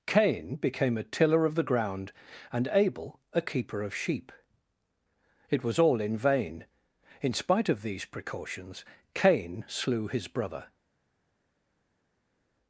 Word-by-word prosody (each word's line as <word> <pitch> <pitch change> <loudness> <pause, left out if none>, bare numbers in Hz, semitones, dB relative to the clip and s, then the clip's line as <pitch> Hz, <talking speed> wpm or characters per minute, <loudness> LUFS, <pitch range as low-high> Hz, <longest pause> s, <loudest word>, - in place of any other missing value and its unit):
Cain 200 -10 +3
became 130 -4 0
a 110 - -4
tiller 160 +7 +4
of 155 -1 0
the 165 - +2
ground, 100 -8 -1 0.4
and 120 +1 0
Abel 190 -8 +1
a 170 - +3
keeper 125 -9 -4
of 105 -2 -5
sheep. - - -3 1.2
It 140 -3 +1
was 120 +6 -1
all 160 -9 +6
in 105 +1 -2
vain. 115 - +1 0.6
In 135 -3 0
spite 185 - +2
of 105 - +2
these 105 -4 -5
precautions, - - -9 0.3
Cain 85 +1 +3
slew 115 -5 -1
his - - -3
brother. - - -6
125 Hz, 130 wpm, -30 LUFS, 110-160 Hz, 1.2 s, all